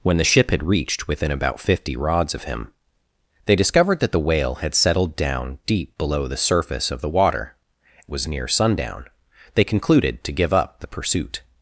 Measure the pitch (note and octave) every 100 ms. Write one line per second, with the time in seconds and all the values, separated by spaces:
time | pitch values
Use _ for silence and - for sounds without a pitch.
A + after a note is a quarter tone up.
0 | F2+ E2+ E2 C3+ - D2 D#2+ G2 - -
1 | - D2+ D2+ C#2 C#2 - - F2+ - B1
2 | D2 E2+ D#2+ - D2 A#1 A1 _ _ _
3 | _ _ _ _ - G2 G2 E3+ F3+ F#3
4 | A#2+ F2 D2+ D#2+ C2 C2 D#2 - F2 E2+
5 | F2+ - D2 C2 B1+ C2+ - G#2+ D2 -
6 | D2+ D2 C2+ C2+ - F2 - C2+ - C2
7 | D2+ E2+ F#2+ A#1+ G#1+ _ _ _ _ _
8 | - C#2 D2+ C#2+ B1 - A2 G2+ - F#2
9 | - _ _ _ - - G2+ G#2 - D#3
10 | C#2 A#1+ - C#2+ E2+ F#2 - _ - -
11 | - F2+ B1+ - _ _